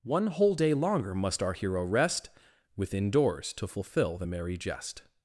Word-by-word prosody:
One 165 - +1
whole 205 0 +4
day 160 -2 +4
longer 150 - +1
must 95 0 -1
our 90 - 0
hero 90 +1 -2
rest 90 - +2 0.4
Within 100 +1 -2
doors, 145 +6 +2
to - - -6
fulfill 85 - -1
the 90 0 -7
merry 90 0 -5
jest. 90 - -7
100 Hz, 170 wpm, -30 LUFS, -, 0.4 s, whole